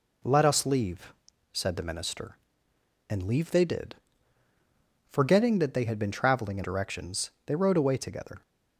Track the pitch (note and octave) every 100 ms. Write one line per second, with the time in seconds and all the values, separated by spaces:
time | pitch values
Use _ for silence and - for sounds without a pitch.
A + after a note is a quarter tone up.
0 | _ _ A2+ C#3+ D3+ - C3+ C3+ G2+ E2+
1 | - _ _ _ _ - F#2+ F2 E2+ E2
2 | E2 - - - _ _ _ _ _ _
3 | _ G#2 F#2 B2+ E3 F3 F3 - - -
4 | _ _ _ _ _ _ _ _ _ _
5 | _ - C3+ F#3+ A#3+ G#3 C#3+ B2+ A2+ G#2+
6 | G#2 - C3 C3 G2+ G2 F2+ F#2+ G2 -
7 | F2 F#2 - _ - D3+ F#3+ F3+ C3+ C3
8 | - - - - _ _ _